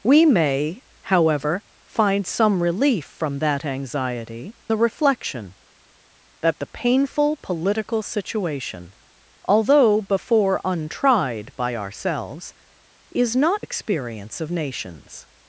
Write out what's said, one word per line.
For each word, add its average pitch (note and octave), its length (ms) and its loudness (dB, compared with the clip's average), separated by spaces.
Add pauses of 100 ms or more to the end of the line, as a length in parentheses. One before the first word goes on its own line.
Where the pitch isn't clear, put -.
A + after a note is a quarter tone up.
We D4 220 6
may, D#3 580 2 (200)
however, D#3+ 600 2 (220)
find G3+ 400 0
some G#3 380 0
relief F#3+ 420 0
from C#3+ 340 -6
that D3 260 -2
anxiety B2+ 880 -6 (120)
the A3 80 0
reflection A3 800 0 (880)
that E3 180 0
the - 80 -4
painful C#4 760 0
political G3+ 600 -2
situation, D3 920 -6 (500)
although A3 560 4
before G3 640 2
untried D#3 920 0
by B2 200 -2
ourselves, A2+ 760 -6 (560)
is A#3 260 0
not D#4+ 300 0
experience A#2 800 -6
of D#3+ 120 -4
nations. C3+ 760 -8 (220)